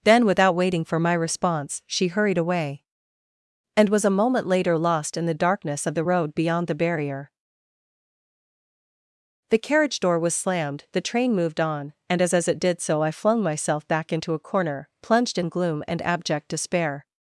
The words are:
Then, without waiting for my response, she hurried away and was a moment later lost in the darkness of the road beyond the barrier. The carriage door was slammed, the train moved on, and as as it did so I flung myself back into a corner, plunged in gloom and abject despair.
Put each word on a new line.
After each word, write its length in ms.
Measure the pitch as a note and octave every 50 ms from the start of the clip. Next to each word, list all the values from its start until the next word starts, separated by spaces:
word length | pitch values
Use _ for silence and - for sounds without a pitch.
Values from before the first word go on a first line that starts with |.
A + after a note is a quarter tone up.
| _
Then, 220 | G#3 A3 A#3+ A#3+
without 300 | G#3 F3+ G3 F#3+ F#3+ F3
waiting 280 | F3 F3+ F#3 F3+ E3 D#3+
for 160 | - F3 D#3+
my 140 | E3 E3+ F3
response, 720 | E3+ E3 E3 - - - F3+ E3 D3+ C#3+ - - - _
she 220 | _ - - F#3+
hurried 300 | F3 E3+ G#3+ G#3 G#3 F#3+
away 460 | F3 E3 E3+ F3+ F3 D#3 C#3+ C#3 - _ _ _ _ _ _ _ _ _ _ _ _ _ _ _ _ _ _ _
and 100 | G#3+ G#3+
was 160 | G3 G#3 G#3 G3+
a 60 | G3+
moment 360 | G3 F#3+ G#3+ B3+ B3+ A3+ -
later 320 | E3 F#3 F#3 F3+ F3+ E3+
lost 380 | D#3+ E3 E3+ E3+ D#3 D3 - -
in 120 | D#3+ E3+
the 60 | E3+ D#3+
darkness 540 | D3+ F#3 F3 G3 - - D#3 C#3+ C#3+ -
of 80 | E3 D3+
the 80 | E3+
road 320 | D#3 F3 F3+ F3+ E3 D3+ -
beyond 340 | - D#3+ E3 E3 E3+ F3
the 80 | D#3+ E3
barrier. 560 | D3+ E3+ E3+ F3 D#3 D3 C#3+ C#3 C3+ C#3+ _ _ _ _ _ _ _ _ _ _ _ _ _ _ _ _ _ _ _ _ _ _ _ _ _ _ _ _ _ _ _ _ _ _ _ _ _ _ _ _ _ _ _ _ _
The 80 | A3+ A3
carriage 420 | - - C#4+ D#4 D4+ C#4+ - -
door 180 | - F3+ E3+ E3
was 160 | E3 E3+ -
slammed, 520 | - - F#3+ F#3 F3 D3+ C#3+ C#3+ D3 - _
the 100 | - F#3
train 320 | - - - A#3+ B3+ B3+ A3+
moved 260 | F#3 E3+ E3 D#3 -
on, 320 | D#3+ D#3+ D#3 D3 C#3+ D3 - _ _ _
and 140 | F3+ F3
as 100 | F3+ E3+
as 160 | F#3 F3 E3 F3+
it 100 | D#3+ -
did 220 | - F3+ F3 -
so 220 | - - D#3+ D3+
I 100 | D#3 D#3
flung 300 | D#3 - - G#3 A3+ A#3
myself 440 | G3+ E3 D3+ D#3 - - D#3 D3 -
back 240 | _ E3 D#3 D#3+ -
into 220 | E3+ D#3+ - -
a 80 | D#3+ D3+
corner, 480 | _ - - G3 F3+ D#3 C#3+ C#3 C#3+ _ _ _
plunged 360 | - - A3+ A#3 B3 A#3 - F#3+
in 120 | F3 E3
gloom 340 | - E3+ F3+ F3 D#3 D3+ -
and 140 | - F3 E3
abject 480 | - - F3 E3 - - D#3 D3 _ _
despair. 580 | E3+ D3+ - - - F3 E3 D3+ C#3 C#3+ - _ _ _